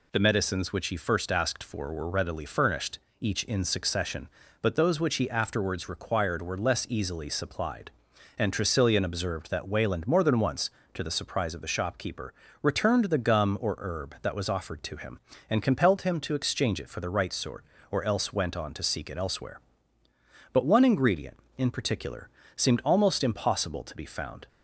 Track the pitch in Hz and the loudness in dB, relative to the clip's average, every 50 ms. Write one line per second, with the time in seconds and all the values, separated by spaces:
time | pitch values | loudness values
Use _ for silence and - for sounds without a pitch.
0 | _ _ - 101 101 107 101 104 - - 101 95 90 - - 98 - - 92 85 | _ _ 0 4 4 4 4 4 0 0 -2 -2 -2 -2 -2 -4 -4 -4 -6 -6
1 | - - 113 98 - - 92 87 82 - - - - - - - 71 71 78 78 | 0 0 0 0 0 0 0 0 0 -2 -4 -8 -12 -12 -10 -8 -8 -6 -6 -4
2 | 78 87 92 95 95 85 80 78 76 - - - 143 113 82 73 - - - - | -4 -2 0 0 0 -2 -4 -6 -8 -6 -2 0 2 2 0 -2 -4 -8 -10 -12
3 | _ _ _ _ - 107 95 - - - 110 98 92 - - 90 - - - 101 | _ _ _ _ -4 -2 -2 -2 -4 -4 -2 -2 -2 -2 -4 -4 -4 -2 -2 -2
4 | 87 - - 67 65 - _ _ - - _ _ - 113 - - 160 180 165 147 | -4 -4 -6 -8 -10 -12 _ _ -20 -20 _ _ -2 0 2 4 2 2 2 0
5 | 165 156 - - 127 - 120 113 110 - - 117 98 95 92 87 - - 87 - | -2 -2 0 0 -2 0 0 -2 -2 0 -2 -2 -2 0 -2 -4 -6 -10 -10 -12
6 | - - 117 110 104 92 87 82 87 87 92 95 107 131 123 - - - 127 107 | -4 -2 0 2 2 2 0 -2 -4 -6 -4 0 0 0 0 0 -2 -2 -2 -2
7 | 101 90 87 82 73 73 - - - - - - 87 78 64 57 52 - _ _ | -2 -2 -4 -6 -6 -6 -6 -8 -8 -8 -6 -4 -4 -4 -4 -10 -14 -18 _ _
8 | _ _ _ - - - _ - 113 98 92 - 107 - - 135 123 117 110 101 | _ _ _ -20 -20 -16 _ 0 0 0 2 0 0 2 4 6 6 6 6 4
9 | 95 87 87 85 90 90 85 80 - - 98 85 - 98 101 107 110 101 92 85 | 2 0 -2 -2 -2 -2 -4 -4 -4 -4 -4 -4 -2 0 0 2 2 2 0 -2
10 | 85 110 151 190 175 156 127 117 104 85 69 - - - _ _ _ _ _ - | 0 2 2 4 4 4 4 4 2 0 0 -4 -8 -8 _ _ _ _ _ -6
11 | 87 80 - - 87 - - 98 90 80 85 80 80 80 - - 98 87 - - | -6 -4 -4 -6 -6 -4 -2 -2 -2 -2 -4 -6 -6 -4 -2 -2 -2 -4 -4 -6
12 | - 95 - - 67 64 _ _ - - - _ - 147 147 - - 220 240 247 | -10 -10 -8 -8 -12 -12 _ _ -20 -20 -16 _ 0 0 2 4 2 4 4 4
13 | 220 185 160 135 110 123 113 107 104 101 101 - - 107 90 - - 95 85 80 | 4 2 0 0 4 4 4 6 6 4 2 0 -2 -4 -4 -2 -6 -6 -6 -6
14 | 71 71 - - - 90 76 101 95 - 98 92 - - - 78 - - - - | -8 -10 -14 -6 -6 -4 -4 -2 -2 -2 -2 -4 -4 -8 -12 -10 -8 -10 -10 -10
15 | - 62 60 - _ _ - - - _ 110 110 - 139 131 - 165 185 196 185 | -10 -12 -14 -16 _ _ -20 -20 -6 _ -2 0 2 2 2 6 6 4 4 4
16 | - 185 175 156 - - 151 143 - - - - 143 117 95 85 69 - - - | 0 -2 -2 -2 -2 -4 -4 -2 -2 -4 0 0 0 0 0 -2 -6 -8 -8 -6
17 | 87 87 92 104 95 90 - - - 78 58 52 - _ _ - - _ - 95 | -6 -2 0 0 0 0 -4 -8 -8 -8 -10 -12 -16 _ _ -20 -10 _ -4 -2
18 | 85 107 101 98 - - - 101 92 90 85 90 78 76 - - 87 - - - | 0 0 0 0 -2 -2 0 0 0 0 -2 -4 -8 -8 -6 -6 -4 -4 -4 -4
19 | 76 - - 90 95 92 - - - - - - _ _ _ _ _ _ _ _ | -6 -8 -6 -4 -4 -4 -4 -6 -8 -12 -14 -16 _ _ _ _ _ _ _ _
20 | _ _ _ _ _ _ _ - - - _ 131 120 143 196 247 262 262 220 147 | _ _ _ _ _ _ _ -20 -20 0 _ 2 4 6 6 8 8 8 6 6
21 | 131 117 90 76 65 64 - - _ _ _ - 131 123 - - - - 110 - | 4 4 4 2 -4 -12 -14 -18 _ _ _ 0 0 0 0 -2 -2 -2 -2 -2
22 | - - 58 57 - - _ _ - - _ - - 131 120 123 - 143 170 202 | -2 -8 -8 -8 -12 -16 _ _ -20 -20 _ 0 4 4 4 4 4 4 4 6
23 | 208 196 - - - 123 104 - - 120 101 - - 82 73 69 - - - - | 6 4 2 2 0 0 -2 0 0 0 0 0 -2 -4 -6 -8 -8 -10 -12 -12
24 | 76 - - - 76 60 55 - - _ _ _ | -12 -10 -8 -8 -8 -8 -8 -14 -18 _ _ _